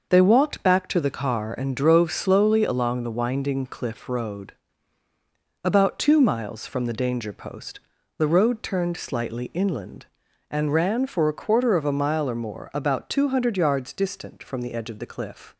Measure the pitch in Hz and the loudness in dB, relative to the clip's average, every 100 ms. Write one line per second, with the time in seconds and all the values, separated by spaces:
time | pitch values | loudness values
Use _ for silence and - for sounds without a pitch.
0 | _ 185 185 240 294 - 185 185 - 175 | _ 4 6 6 4 0 2 2 0 -2
1 | 139 - 135 117 107 - 135 127 147 165 | -2 -2 -2 -2 -4 -4 -4 0 4 6
2 | 170 - - 196 208 220 214 123 120 123 | 4 -2 2 4 4 2 2 0 0 0
3 | 120 113 120 135 139 135 131 - 120 - | -4 -2 -2 -2 -2 -2 -4 -6 -6 -6
4 | - 123 113 101 98 _ _ _ _ _ | -6 -4 -4 -8 -12 _ _ _ _ _
5 | _ _ _ _ _ _ 190 196 196 - | _ _ _ _ _ _ 0 2 2 2
6 | - 311 240 113 107 113 - 127 120 113 | 4 6 4 2 -4 -8 -6 -4 -2 -2
7 | 127 123 107 - - - - - _ _ | -2 -2 -6 -8 -12 -10 -14 -16 _ _
8 | _ _ 151 170 226 226 - 190 175 170 | _ _ 2 4 2 0 -4 -2 -2 -4
9 | - 120 117 117 123 170 202 127 95 131 | -4 -4 -4 -6 -6 -2 -2 -2 -6 -14
10 | - _ _ _ _ 151 151 156 180 233 | -20 _ _ _ _ -4 0 2 0 0
11 | 262 - 151 151 - 226 247 180 143 143 | -2 0 0 0 0 2 4 2 0 0
12 | 143 156 139 117 113 - - 147 139 135 | 0 0 -2 -4 -6 -8 -6 -4 -2 -2
13 | - - 285 254 240 190 156 139 127 - | -2 -2 0 0 0 2 0 0 -4 -4
14 | 196 - 104 - - 127 120 117 113 107 | -4 -4 -14 -16 -8 -6 -4 -6 -6 -10
15 | 123 - 104 - - | -10 -8 -8 -10 -20